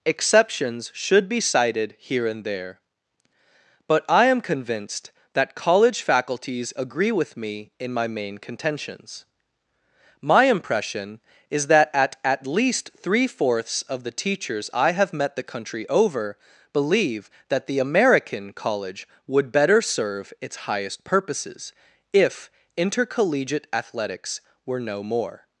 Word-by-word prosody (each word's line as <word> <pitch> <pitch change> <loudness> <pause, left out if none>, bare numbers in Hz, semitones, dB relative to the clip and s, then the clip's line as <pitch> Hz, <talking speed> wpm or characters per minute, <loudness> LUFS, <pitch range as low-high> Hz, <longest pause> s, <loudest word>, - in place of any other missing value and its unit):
Exceptions 160 - +3
should 195 0 +3
be 240 - 0
cited 115 - +2
here 125 -1 -2
and 110 -1 -4
there. 95 -2 -7 1.1
But 155 0 +3
I 220 - +8
am 255 -1 +4
convinced 120 - -5 0.2
that - - +1
college 205 +8 +4
faculties 125 -1 -1
agree 140 - -1
with 155 - -2
me 105 -2 -8
in 125 -1 -7
my 115 -1 -1
main 105 -2 -8
contentions. 145 +6 -7 0.9
My - - +6
impression 105 +2 -1 0.3
is 145 -1 -1
that 155 -1 +7
at 135 -1 +2
at 135 0 0
least 225 - +1
three 220 +9 +2
fourths 120 - -1
of 130 -2 -7
the 120 - -7
teachers 195 - -4
I 170 - +3
have 195 0 +1
met 140 -2 -2
the 130 - -5
country 110 -3 -9
over 105 - +1 0.4
believe 145 - +1 0.2
that 135 - -1
the 140 - -3
American 130 -6 +3
college 100 -3 -6 0.2
would 135 -1 +1
better 170 - +6
serve 100 - -3
its - - -10
highest 100 -1 -4
purposes, 195 +1 -2 0.4
if 405 +5 +3 0.3
intercollegiate 170 - -1
athletics - - -5 0.2
were 125 0 -4
no 105 -4 -7
more. 115 +3 -5
130 Hz, 130 wpm, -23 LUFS, 110-175 Hz, 1.1 s, I